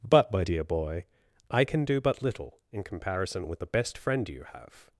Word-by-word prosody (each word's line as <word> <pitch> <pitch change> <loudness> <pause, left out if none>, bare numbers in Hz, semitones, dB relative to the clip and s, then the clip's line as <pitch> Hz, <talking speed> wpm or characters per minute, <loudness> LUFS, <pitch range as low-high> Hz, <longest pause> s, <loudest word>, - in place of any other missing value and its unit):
"But, 145 +1 +8
my 95 -3 +2
dear 85 -2 0
boy, 80 +2 -3 0.5
I 125 +3 +6
can 150 +3 +1
do 140 -1 +2
but 135 0 +1
little, 130 -4 -4
in - - -6
comparison 95 -2 -4
with 85 +1 -7
the - - -6
best 115 +7 0
Friend 130 -6 -1
you 65 -3 -12
have. - - -18
95 Hz, 205 wpm, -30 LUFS, 85-135 Hz, 0.5 s, But